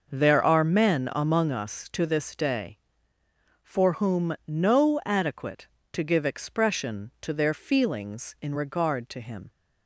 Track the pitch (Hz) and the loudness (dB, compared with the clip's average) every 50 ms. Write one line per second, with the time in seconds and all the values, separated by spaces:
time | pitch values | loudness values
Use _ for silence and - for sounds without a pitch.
0 | _ _ 139 131 147 147 147 135 - 147 160 160 156 160 175 208 226 214 170 135 | _ _ -2 2 4 6 6 6 6 4 4 4 4 4 4 4 4 4 2 0
1 | 127 - - 143 147 156 160 165 165 156 131 110 104 104 - - - - - - | -2 -2 -2 -2 0 2 2 2 2 2 0 -2 -4 -6 -10 -14 -14 -10 -4 -4
2 | 175 156 160 156 - - - - 156 143 127 110 95 92 107 _ _ _ _ _ | -2 0 0 -2 -2 -6 -6 -4 -2 -2 -2 -2 -6 -8 -14 _ _ _ _ _
3 | _ _ _ _ _ _ _ _ _ _ _ _ _ _ - 196 185 185 165 - | _ _ _ _ _ _ _ _ _ _ _ _ _ _ 0 2 2 2 2 2
4 | 214 190 185 175 175 165 160 - _ - 151 156 175 202 240 269 294 302 294 285 | 0 0 0 0 0 -2 -4 -6 _ -6 -4 0 2 4 4 4 4 4 2 0
5 | - - 208 196 180 151 - - - 107 - - - _ _ _ _ _ - - | -2 0 0 0 0 -2 -4 -4 -10 -10 -10 -10 -20 _ _ _ _ _ -6 -6
6 | 160 151 170 160 143 143 - - - - _ 226 220 214 - - - 123 110 101 | 0 2 2 2 2 0 -4 -4 -14 -8 _ 2 2 2 2 -2 -4 -6 -6 -8
7 | 101 117 _ _ - - 151 151 151 151 156 - - - 277 269 262 202 139 107 | -10 -12 _ _ -8 -6 -2 0 0 0 0 -2 -2 0 2 2 2 2 -2 -4
8 | 101 104 104 117 - - - _ - 147 143 147 147 139 - 170 170 160 143 123 | -6 -8 -10 -10 -10 -12 -12 _ -8 -6 -4 -4 -4 -4 -2 -2 0 0 0 -2
9 | 120 _ - 127 110 120 117 101 101 - _ _ _ _ _ _ _ | -6 _ -12 -12 -10 -10 -10 -12 -12 -16 _ _ _ _ _ _ _